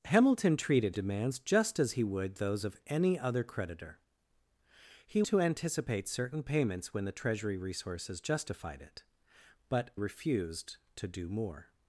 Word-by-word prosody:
Hamilton 225 - +7
treated 125 - +3
demands 105 +6 -2
just 220 +9 +4
as 140 -7 +3
he 120 - +1
would 95 -2 -2
those 100 +1 -1
of 105 +1 -5
any 180 +4 +3
other 125 -1 0
creditor. 90 -8 -8 1.1
He 210 - +2
to 205 -1 +4
anticipate 155 - 0
certain 125 +9 -2
payments 125 - 0
when 100 -2 -3
the 100 - -4
Treasury 110 -3 -2
resources 90 -1 -6
justified 145 - -4
it, 75 - -17 0.6
but 125 -1 0
refused 100 - -3 0.2
to - - -6
do 90 -1 -8
more. 100 -6 -5
110 Hz, 140 wpm, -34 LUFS, 95-150 Hz, 1.1 s, Hamilton